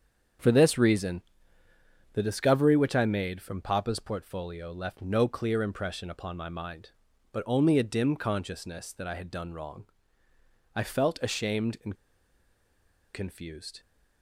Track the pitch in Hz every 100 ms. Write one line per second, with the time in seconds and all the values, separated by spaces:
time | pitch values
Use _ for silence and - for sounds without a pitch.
0 | _ _ _ _ 123 120 110 - 117 107
1 | 92 87 _ _ _ _ _ _ _ _
2 | _ - 107 - 139 135 147 151 139 131
3 | 113 104 92 92 - 95 - 101 104 107
4 | - 101 - 95 87 85 85 87 92 -
5 | 95 107 120 - 113 110 104 98 95 -
6 | 87 85 92 87 82 85 87 80 - _
7 | _ _ _ 113 107 127 156 147 113 113
8 | 127 147 120 101 90 90 90 85 - -
9 | 90 87 90 90 87 82 76 87 107 _
10 | _ _ _ _ _ _ _ 110 104 -
11 | 147 - 110 - 107 107 113 110 104 98
12 | _ _ _ _ _ _ _ _ _ _
13 | _ - 95 - 82 78 - - _ _
14 | _ _